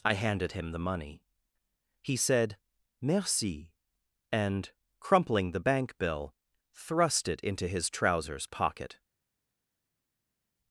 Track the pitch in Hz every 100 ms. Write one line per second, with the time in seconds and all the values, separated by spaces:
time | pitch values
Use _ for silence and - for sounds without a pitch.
0 | 110 98 113 101 90 98 82 82 87 92
1 | 73 78 _ _ _ _ _ _ _ _
2 | - 127 - 127 110 - _ _ _ _
3 | 127 196 185 - 107 76 82 _ _ _
4 | _ _ _ 113 101 98 - _ _ _
5 | - 190 160 110 90 90 135 135 127 -
6 | 87 76 73 _ _ _ _ - - 165
7 | 170 - - 78 101 95 87 92 - -
8 | 104 85 78 69 - - 85 - 65 -
9 | _ _ _ _ _ _ _ _ _ _
10 | _ _ _ _ _ _ _